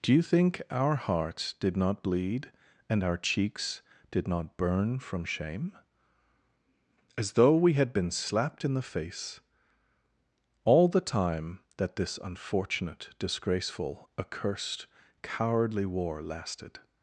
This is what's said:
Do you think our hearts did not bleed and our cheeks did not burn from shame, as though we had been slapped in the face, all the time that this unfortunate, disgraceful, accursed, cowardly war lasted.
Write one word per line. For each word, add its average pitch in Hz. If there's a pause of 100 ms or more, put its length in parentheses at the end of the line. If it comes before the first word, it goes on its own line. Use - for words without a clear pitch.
Do 120
you 165
think 175 (100)
our 139
hearts 82
did 92
not 95
bleed 95 (360)
and 107
our 87
cheeks - (300)
did 90
not 85
burn 98
from 87
shame, 87 (1400)
as 107
though 135
we 175
had 135
been 90
slapped -
in 135
the 131
face, - (1200)
all 160
the 180
time 87 (200)
that 95
this -
unfortunate, 92 (100)
disgraceful, -
accursed, - (360)
cowardly 113
war 87
lasted. 80 (240)